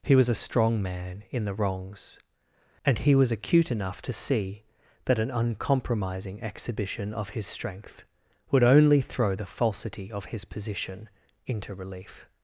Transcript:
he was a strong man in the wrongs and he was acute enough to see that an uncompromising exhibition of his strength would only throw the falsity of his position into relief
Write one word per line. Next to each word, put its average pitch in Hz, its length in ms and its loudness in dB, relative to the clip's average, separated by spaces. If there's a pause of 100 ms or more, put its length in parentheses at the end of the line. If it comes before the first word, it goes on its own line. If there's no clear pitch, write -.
he 139 120 6
was 127 140 6
a 117 60 2
strong 113 460 0
man 92 480 -6
in 113 160 -4
the 101 80 -2
wrongs 95 640 -4 (680)
and 131 140 2
he 147 140 4
was 135 180 6
acute 160 400 2
enough 95 320 -4
to - 100 -4
see 104 500 -2 (420)
that 117 140 2
an 113 100 0
uncompromising 110 1120 -2
exhibition 107 720 -4
of 107 180 -6
his 107 140 -4
strength - 580 -8 (460)
would 131 140 4
only 147 380 8
throw 104 340 -2
the 98 100 -6
falsity 104 680 -4
of 101 140 -6
his - 200 -6
position 101 640 -8 (360)
into 107 280 -6
relief 95 560 -12 (140)